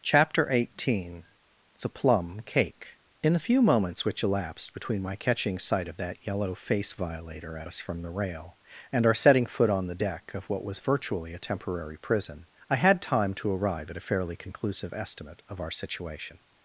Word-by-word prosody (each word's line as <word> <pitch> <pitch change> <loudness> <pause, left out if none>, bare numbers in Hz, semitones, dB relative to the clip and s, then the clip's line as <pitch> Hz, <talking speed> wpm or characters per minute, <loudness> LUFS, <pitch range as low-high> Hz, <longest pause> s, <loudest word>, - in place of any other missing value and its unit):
CHAPTER 155 +1 +5
eighteen 105 - -1 0.5
THE - - -4
PLUM 85 +4 +1
CAKE 115 - -2 0.2
In 155 +1 +4
the 170 - +2
few 245 - +3
moments 105 - +3
which - - -2
elapsed 100 -5 -2
between 105 -4 -4
my 95 +1 -5
catching 105 -4 0
sight - - +5
of - - -12
that - - -7
yellow 100 -2 -3
face 100 +2 +1
violator 80 -2 -9
at 80 +2 -10
us 85 - +4
from 85 0 -8
the 85 - -9
rail 85 -3 -6 0.4
and 115 - +2
our 115 - +7
setting 130 +2 +7
foot 115 -1 +2
on 95 -2 0
the 90 0 -8
deck - - -5
of - - -8
what - - -3
was 100 -1 -5
virtually 95 -11 -2
a 90 - -11
temporary 90 -6 -5
prison, 75 +2 0 0.2
I - - +4
had 190 0 +5
time 100 -2 +1
to 100 -1 -2
arrive 95 -5 -3
at 85 - -11
a 85 - -10
fairly 90 -4 -2
conclusive 100 +1 -3
estimate - - -3
of - - -10
our - - -7
situation. - - -2
95 Hz, 185 wpm, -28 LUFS, 85-115 Hz, 0.5 s, our